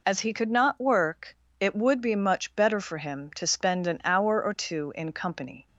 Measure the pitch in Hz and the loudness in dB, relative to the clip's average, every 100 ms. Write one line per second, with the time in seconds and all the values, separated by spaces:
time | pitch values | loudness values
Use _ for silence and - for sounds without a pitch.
0 | - 196 220 214 226 240 277 - 262 214 | 0 0 -2 -2 0 2 2 2 2 4
1 | 160 - - - _ _ 196 208 240 277 | 2 -2 -16 -20 _ _ -2 2 2 2
2 | 233 208 196 185 - - 214 214 - 156 | 2 2 2 0 -2 2 2 2 -4 -8
3 | 147 139 147 - 170 - 190 180 175 165 | -6 -8 -10 -6 -4 0 0 0 -2 -2
4 | 170 185 214 214 208 202 - 160 147 - | 2 2 2 2 0 -4 -4 -4 -4 -6
5 | 160 - 180 165 131 127 - | -8 -4 -6 -6 -12 -14 -20